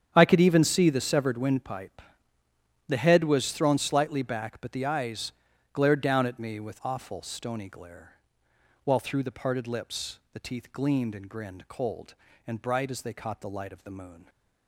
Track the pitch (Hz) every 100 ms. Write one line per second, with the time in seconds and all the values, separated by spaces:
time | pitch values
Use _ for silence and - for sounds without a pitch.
0 | _ - 170 175 180 165 151 - 175 131
1 | - 151 135 117 135 135 - 95 95 -
2 | - _ _ _ _ _ _ _ - 127
3 | 151 170 160 143 - - 151 143 - 143
4 | 151 143 127 113 113 - 123 131 131 156
5 | 120 107 - _ _ _ _ - 143 147
6 | 139 135 123 120 113 107 107 101 131 127
7 | - 92 - - 120 113 95 - 85 87
8 | 85 _ _ _ _ _ _ _ - 127
9 | - 139 127 - 131 127 117 117 - -
10 | - - _ - - 123 - - 139 139
11 | 117 104 98 110 104 90 - - 120 85
12 | - _ _ _ - 113 123 127 135 123
13 | 120 107 113 104 104 98 98 87 - 95
14 | 90 85 87 _ _ _